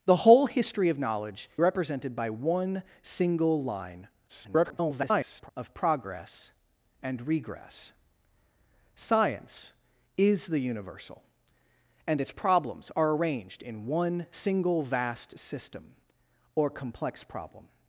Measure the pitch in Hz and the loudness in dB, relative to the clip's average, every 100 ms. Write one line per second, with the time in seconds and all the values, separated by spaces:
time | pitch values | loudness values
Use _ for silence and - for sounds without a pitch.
0 | - 180 226 247 285 254 - - 180 139 | 6 8 10 10 8 2 0 2 2 2
1 | 127 107 107 101 - - 170 190 151 139 | 0 -2 -4 -10 -12 2 2 2 -2 -4
2 | 139 120 113 110 143 180 185 190 - - | -6 -4 -4 -2 0 0 -2 -4 -8 -18
3 | - - 175 170 165 156 131 98 90 87 | -14 0 0 4 2 2 0 -4 -8 -14
4 | 101 _ _ - 107 151 170 - 165 131 | -18 _ _ -20 0 2 2 0 -2 -2
5 | - 202 123 - - - 120 - 170 147 | 0 2 0 -10 -14 -12 -12 -2 0 0
6 | 98 90 - - - _ _ _ _ _ | -2 -10 -12 -16 -20 _ _ _ _ _
7 | 131 123 127 160 127 82 - - - _ | -8 -6 -2 -2 -2 -12 -14 -18 -18 _
8 | _ _ _ _ _ _ _ _ _ - | _ _ _ _ _ _ _ _ _ -16
9 | - 220 185 107 - - - _ _ _ | 0 2 2 -2 -12 -18 -18 _ _ _
10 | _ - 202 196 - 156 127 113 92 71 | _ 2 4 4 0 -2 -2 -4 -8 -14
11 | - - _ _ _ _ _ _ _ _ | -16 -20 _ _ _ _ _ _ _ _
12 | - 151 135 - 202 180 139 85 - - | -2 -2 -2 -2 2 2 2 -10 -6 0
13 | 156 151 165 135 95 - - 110 110 160 | 2 2 0 -2 -8 -14 -12 -10 -4 -2
14 | 175 175 165 - 202 190 180 170 135 127 | -2 -2 -6 -6 0 0 2 0 0 -2
15 | 123 117 - - - 135 - - 78 _ | -2 -6 -12 -14 -10 -10 -10 -14 -18 _
16 | _ _ _ _ _ - 147 147 127 - | _ _ _ _ _ 0 0 -2 -10 -6
17 | 139 - - - 80 98 - _ | -8 -8 -12 -12 -12 -18 -20 _